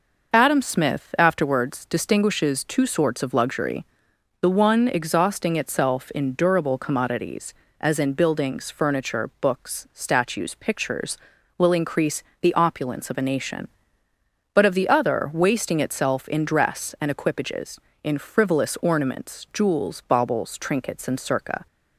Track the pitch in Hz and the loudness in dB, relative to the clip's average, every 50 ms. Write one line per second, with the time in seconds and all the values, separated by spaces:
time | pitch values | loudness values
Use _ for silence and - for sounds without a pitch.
0 | _ _ _ _ _ _ - 226 247 285 302 277 247 - - 185 160 131 - 156 | _ _ _ _ _ _ 6 6 6 6 6 2 0 0 0 0 2 2 0 -2
1 | - - - - 170 165 - - 156 139 139 127 120 139 - - - _ - 165 | -6 -6 2 4 4 4 4 2 0 0 2 0 0 -2 -6 -14 -8 _ -4 -4
2 | - - 214 208 202 208 - - 160 147 139 135 - - - - 262 254 - - | 0 2 2 2 2 0 0 0 0 0 0 -2 -6 -4 0 0 0 0 0 0
3 | 151 123 - - 143 123 - 127 120 131 - - 87 62 62 - - _ _ _ | 0 0 0 -2 -6 -2 0 0 0 0 -2 -4 -4 -4 -4 -8 -10 _ _ _
4 | _ _ _ _ _ _ _ _ - 180 185 202 208 214 220 226 240 247 - 170 | _ _ _ _ _ _ _ _ 0 2 4 4 4 4 4 4 2 2 0 -2
5 | 160 160 - 165 175 202 202 - - 170 165 160 143 - - - 143 131 127 131 | -2 0 2 2 2 2 0 -2 -2 -2 -2 -2 -2 -2 0 0 2 2 0 -2
6 | - - - 147 143 131 127 - 170 180 190 185 147 139 131 127 - - 143 123 | -6 -8 -6 -4 -4 -2 -2 0 2 2 2 2 0 0 -4 -2 -2 -4 -2 -2
7 | 127 123 120 113 - 82 60 - - - - _ _ _ _ _ - 151 156 156 | 0 -2 -2 -6 -6 -8 -10 -12 -12 -14 -18 _ _ _ _ _ -2 0 0 2
8 | 147 139 135 139 175 160 156 156 143 131 - - - - - - 160 147 143 135 | 0 -2 2 2 2 2 2 0 -2 -4 -4 -6 -10 -12 -4 -2 0 0 0 -2
9 | - - - 113 110 139 _ _ - 139 117 _ _ - - - - _ _ - | -4 -4 -4 -4 -4 -6 _ _ 0 0 0 _ _ -12 -12 -12 -12 _ _ -14
10 | - - 151 127 123 - - 101 - - - _ - - 220 - - - - - | -4 0 2 2 2 0 -6 -8 -8 -8 -10 _ -6 -6 -4 -4 -4 -6 -4 -6
11 | - - - _ _ _ _ _ _ _ _ - 175 175 175 170 165 - - 175 | -6 -8 -10 _ _ _ _ _ _ _ _ 2 2 4 4 2 0 0 0 0
12 | 160 151 - - _ _ _ _ - 175 - 170 170 165 - - 139 123 117 - | 0 0 -2 -6 _ _ _ _ 0 0 4 4 2 2 2 -2 -6 -6 -6 -8
13 | - - 131 139 131 135 135 135 - - - 50 - - _ _ _ _ _ _ | -8 -6 -4 -4 -2 -2 -2 -4 -6 -6 -8 -10 -10 -12 _ _ _ _ _ _
14 | _ _ _ _ _ _ _ _ _ _ _ 202 202 208 180 190 185 - - 311 | _ _ _ _ _ _ _ _ _ _ _ 4 4 6 4 2 2 4 4 4
15 | 262 160 135 - - 143 151 165 175 196 240 220 - - 175 156 135 - - - | 4 2 0 0 -2 -4 0 2 4 4 4 2 0 -2 0 0 0 -2 -2 0
16 | 147 135 131 131 - - - 156 156 151 156 151 123 - - - - - - _ | 0 0 0 -2 -4 -4 -2 -2 0 2 2 2 2 2 0 -6 -12 -12 -8 _
17 | 151 147 139 - - 165 147 - - - - - - - - - _ _ _ _ | -4 -4 -4 -2 -2 -2 -2 -2 -6 -6 -6 -8 -8 -10 -14 -20 _ _ _ _
18 | - 151 147 143 - - - - 220 185 170 147 113 - - - - 175 165 151 | -6 -4 -4 -4 -6 0 2 2 2 4 2 0 0 -2 -4 -2 0 0 2 2
19 | 139 131 - - - - - - - _ - - 214 202 170 95 95 - - - | 0 -2 -4 -6 -12 -14 -16 -18 -20 _ -4 0 0 0 2 0 -2 -4 -8 -10
20 | _ _ 135 123 123 123 123 113 90 - - - - - 151 131 - - - - | _ _ 2 2 2 0 -2 -4 -4 -6 -10 -12 -6 -4 -4 -4 -4 -6 -10 -8
21 | - - 127 131 - - 135 - _ - - - - _ _ _ _ _ _ | -6 -6 -6 -6 -4 -4 -4 -4 _ -6 -8 -8 -10 _ _ _ _ _ _